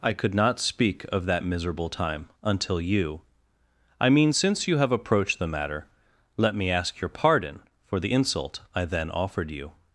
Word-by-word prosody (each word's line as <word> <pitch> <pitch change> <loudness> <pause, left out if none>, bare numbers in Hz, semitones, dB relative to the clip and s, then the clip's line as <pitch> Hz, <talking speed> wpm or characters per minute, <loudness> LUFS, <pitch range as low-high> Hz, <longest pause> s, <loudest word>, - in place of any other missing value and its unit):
I - - +2
could - - -2
not - - +3
speak - - 0
of 95 -2 -1
that 90 -1 0
miserable 85 -1 -3
time 80 -1 -5
until 95 -3 -1
you 85 -3 -1 0.8
I 125 - +5
mean 150 +3 +7
since 195 +6 +2
you 170 -4 +3
have 140 -3 +3
approached 105 -4 +1
the 90 - -2
matter, 75 -1 -5 0.5
let 110 -1 +2
me 95 -3 -1
ask 90 -1 -1
your - - -3
pardon - - +2 0.2
for - - -2
the 100 +5 -2
insult 135 +1 0
I 90 - -1
then 80 -2 -3
offered 90 -3 -4
you. 75 0 -10
90 Hz, 180 wpm, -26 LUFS, 85-110 Hz, 0.8 s, mean